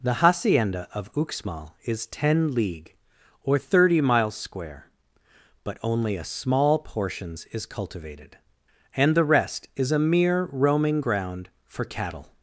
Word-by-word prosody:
The 125 -1 +1
hacienda 115 - +3
of 105 +2 -8
Uxmal 90 - -5
is 115 -1 -3
ten 150 +2 +1
league 90 -9 -3 0.5
or 140 +1 +2
thirty 175 +2 +5
miles 115 -5 +3
square, 85 -8 -10 0.7
but - - -7
only 115 -2 -1
a 85 - -9
small 140 - +2
portions 95 - -7
is 115 - -6
cultivated, 80 -7 -11 0.6
and 145 +4 +4
the 165 0 +5
rest 150 -1 +2
is 135 +1 -1
a 150 - +3
mere 175 +3 +2
roaming 150 +2 +2
ground 90 -8 -3 0.2
for - - -5
cattle. - - -8
120 Hz, 135 wpm, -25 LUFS, 95-150 Hz, 0.7 s, thirty